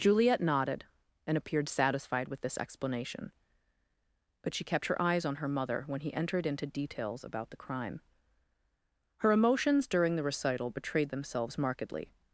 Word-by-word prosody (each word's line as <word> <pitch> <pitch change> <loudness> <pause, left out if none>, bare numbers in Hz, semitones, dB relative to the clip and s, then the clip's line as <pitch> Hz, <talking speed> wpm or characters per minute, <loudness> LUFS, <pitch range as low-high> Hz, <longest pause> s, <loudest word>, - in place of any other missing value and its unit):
Juliet 225 +4 +6
nodded 140 -5 +1 0.4
and 155 0 +3
appeared 150 -1 -1
satisfied 135 -2 +1
with 135 - -8
this 125 +2 -3
explanation. 125 -2 -5 1.1
But - - -4
she - - -1
kept - - 0
her - - 0
eyes 175 -1 +3
on 140 -2 -1
her 145 -1 -4
mother 130 -4 -1
when 140 -1 -4
he 150 -1 -4
entered 170 +2 0
into 145 0 -2
details 140 -5 -5
about 110 +1 -7
the - - -15
crime. 125 -7 -6 1.2
Her 215 - +5
emotions 255 +6 +6
during 170 -2 +3
the 160 - 0
recital 130 -4 -1
betrayed 150 +4 -1
themselves 130 -3 -4
markedly. 130 -3 -3
140 Hz, 155 wpm, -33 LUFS, 130-170 Hz, 1.2 s, Juliet